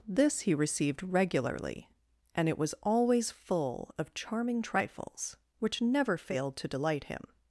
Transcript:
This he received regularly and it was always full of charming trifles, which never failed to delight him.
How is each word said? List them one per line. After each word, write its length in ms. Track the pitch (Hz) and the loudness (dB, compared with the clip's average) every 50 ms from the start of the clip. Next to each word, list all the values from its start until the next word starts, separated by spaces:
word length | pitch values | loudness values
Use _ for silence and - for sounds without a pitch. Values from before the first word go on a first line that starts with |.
| _ | _
This 340 | 220 185 214 285 302 - - | 0 4 4 4 4 4 2
he 120 | - 202 160 | 2 2 4
received 500 | 143 151 147 - - 151 143 135 - 190 | 4 2 0 2 0 0 0 0 -2 -6
regularly 880 | 185 180 180 190 180 - 143 120 127 - - - 69 - - - _ _ _ _ _ _ _ _ _ _ | 0 2 2 2 4 2 0 0 0 -4 -4 -6 -6 -8 -8 -14 _ _ _ _ _ _ _ _ _ _
and 120 | - 165 | 0 2
it 100 | 160 151 | 2 2
was 160 | - 156 151 - - | 0 -2 -4 -4 -4
always 500 | - 208 220 240 240 240 247 240 226 - | -2 0 2 4 4 4 4 2 2 -2
full 640 | - - - - 196 170 147 127 120 - - - - | -8 -10 -4 -2 0 0 0 -2 -4 -6 -10 -10 -6
of 160 | - 147 - _ | -6 -6 -6 _
charming 480 | - - - 220 226 240 247 240 233 | -10 -8 -6 -4 -4 -2 -2 -2 -2
trifles, 760 | 226 - - 190 202 - - - - - _ - - - - _ _ _ _ _ | -2 0 -2 -2 -2 -2 -8 -10 -12 -10 _ -10 -12 -12 -12 _ _ _ _ _
which 220 | 220 220 - - | -2 -2 0 0
never 360 | 233 233 254 285 269 226 185 | 0 2 2 2 2 0 0
failed 380 | 160 - - 190 127 135 139 135 | -2 -2 -4 -4 -2 -2 -4 -4
to 100 | - - | -6 -6
delight 380 | 139 - 131 143 160 156 143 - | -4 -4 -2 0 0 0 -2 -4
him. 180 | - - - - _ _ _ _ _ | -8 -10 -10 -10 _ _ _ _ _